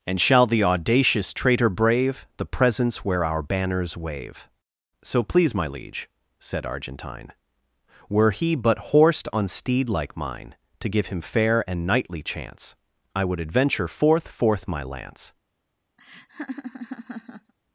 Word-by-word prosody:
And 95 0 -2
shall 125 +5 +7
the 110 -2 +2
audacious 105 +4 +3
traitor 125 -2 +3
brave 120 +7 +1
The - - -4
presence 125 -2 +1
where 90 -3 0
our 80 0 -2
banners 90 +1 -2
wave?"," 80 -6 -10 0.5
So 120 - +1
please 165 +5 +2
my 95 -7 -1
Liege," 70 -2 -10 0.3
said - - -6
Argentine," 65 +1 -10 0.8
"Were 110 +2 +4
he 165 +11 -1
but 115 -5 +2
horsed 155 +2 +4
on 105 -2 -1
steed 125 +6 0
like 80 -9 -4
mine, - - -9 0.2
To - - -4
give 105 -1 0
him 90 -4 -6
fair 110 +5 +1
and 85 -2 -4
knightly 90 - -1
chance, - - -7 0.4
I 95 0 0
would 90 -1 -3
adventure 125 - +1
forth 160 +2 +2
forth 105 -5 -1
my 80 -5 -4
lance." 65 -1 -10
105 Hz, 135 wpm, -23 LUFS, 90-125 Hz, 0.8 s, shall